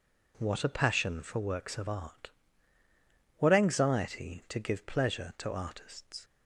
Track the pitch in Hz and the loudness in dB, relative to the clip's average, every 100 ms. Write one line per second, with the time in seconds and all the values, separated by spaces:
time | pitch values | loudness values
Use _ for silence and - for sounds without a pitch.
0 | _ _ _ - 110 104 139 - 127 - | _ _ _ -4 -2 0 -2 2 2 2
1 | 95 82 - 117 101 90 - - 101 104 | -2 -6 -6 -4 -2 -4 -6 -6 -4 -6
2 | 85 - - _ _ _ _ _ _ _ | -8 -14 -20 _ _ _ _ _ _ _
3 | _ _ _ _ 151 196 202 - 139 123 | _ _ _ _ 6 8 6 4 4 4
4 | 87 - 87 90 _ 113 107 101 - - | 0 -6 -10 -12 _ -6 -2 -4 -2 0
5 | 127 - 87 - 107 92 87 - - - | 0 -2 -8 -8 -6 -4 -6 -10 -18 -20
6 | _ - - _ | _ -20 -20 _